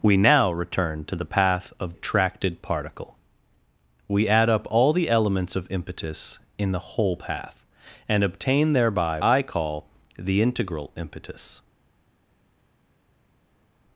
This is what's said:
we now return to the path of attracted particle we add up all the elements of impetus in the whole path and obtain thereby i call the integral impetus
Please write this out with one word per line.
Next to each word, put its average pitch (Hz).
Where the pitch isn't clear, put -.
we 101
now 110
return 85
to -
the 87
path 92
of 85
attracted 92
particle -
we 101
add 113
up 110
all 127
the 170
elements 98
of 90
impetus 85
in 98
the 90
whole 95
path -
and 104
obtain 139
thereby 98
i 123
call 78
the 95
integral 92
impetus -